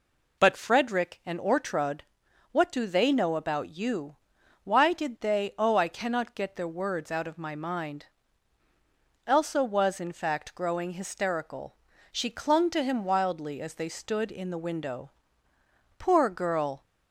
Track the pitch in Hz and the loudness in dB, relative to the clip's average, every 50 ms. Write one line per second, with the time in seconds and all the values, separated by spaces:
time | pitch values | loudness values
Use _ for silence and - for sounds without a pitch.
0 | _ _ _ _ _ _ _ _ 196 190 190 - - - 226 269 285 240 202 180 | _ _ _ _ _ _ _ _ 6 6 6 4 0 4 4 4 4 2 0 -2
1 | 175 _ - _ _ 175 170 175 - 190 247 294 - - - 156 147 143 147 151 | -2 _ -6 _ _ -8 -6 -4 0 2 2 2 0 -2 0 0 0 0 -2 -6
2 | - _ _ _ _ _ _ _ _ _ - 277 349 349 - 254 233 196 170 180 | -12 _ _ _ _ _ _ _ _ _ 2 2 2 2 0 -4 -4 2 2 4
3 | 220 277 285 254 190 165 160 156 - 165 151 147 123 - 151 165 208 247 240 175 | 4 4 4 4 2 2 0 0 -2 -2 -2 -2 -4 -6 -8 -6 -4 -4 -4 -4
4 | 143 147 147 _ _ _ _ _ _ _ _ _ _ 190 202 254 285 330 349 - | -6 -8 -16 _ _ _ _ _ _ _ _ _ _ 2 4 4 6 4 2 0
5 | 311 285 226 _ - 214 208 202 202 196 - - 214 226 220 202 170 170 - - | -4 -6 -6 _ -2 0 0 0 0 -4 -2 0 0 4 4 4 2 0 -2 -6
6 | 220 233 240 240 233 - _ - 196 190 _ - 175 170 160 175 190 202 185 165 | -4 -2 -2 -2 -4 -4 _ -6 -6 -6 _ -8 -8 -6 -4 -4 -4 -2 -2 -4
7 | 151 - 160 165 165 165 - 165 165 156 151 151 156 170 180 175 160 151 147 147 | -4 -4 -4 -4 -4 -6 -8 -8 -10 -8 -8 -6 -6 -4 -4 -4 -4 -6 -8 -12
8 | - _ _ _ _ _ _ _ _ _ _ _ _ _ _ _ _ _ _ _ | -16 _ _ _ _ _ _ _ _ _ _ _ _ _ _ _ _ _ _ _
9 | _ _ _ _ _ 226 254 302 - - - 294 269 226 202 202 196 196 180 - | _ _ _ _ _ 2 2 2 2 2 -2 -2 -2 0 2 2 2 2 0 -2
10 | 175 175 170 - - 160 151 151 - - _ - 180 170 170 175 175 180 180 180 | -8 -8 -8 -4 -2 -2 -2 -2 -6 -12 _ -6 -4 -2 -2 -2 -4 -6 -8 -8
11 | 190 - - - 202 190 175 160 151 _ 139 131 139 135 _ _ _ _ _ _ | -10 -12 -6 -4 -2 -2 -2 -2 -4 _ -12 -12 -12 -14 _ _ _ _ _ _
12 | - _ - - - 233 - - - 285 302 320 349 349 330 320 262 254 269 233 | -20 _ -8 -6 -6 -6 -6 -6 2 2 4 4 4 2 2 0 0 0 0 -2
13 | 196 185 190 190 190 185 175 156 147 151 143 135 156 160 - - 160 165 - - | 0 2 2 4 4 2 0 -2 -6 -8 -6 -6 -8 -8 -6 -6 -6 -6 -6 -10
14 | - - 220 214 220 214 - - 185 185 175 165 165 175 170 160 151 139 123 127 | -6 -4 -2 -2 -2 -4 -6 -8 -6 -6 -4 -4 -4 -4 -4 -4 -4 -6 -6 -8
15 | 139 139 _ _ _ _ _ _ _ _ _ _ _ _ _ _ _ _ _ _ | -10 -16 _ _ _ _ _ _ _ _ _ _ _ _ _ _ _ _ _ _
16 | - 370 370 330 269 214 180 - 180 170 165 160 147 143 135 - _ _ _ _ | 2 4 6 6 6 4 0 -2 -2 0 2 0 0 -2 -4 -8 _ _ _ _
17 | _ _ | _ _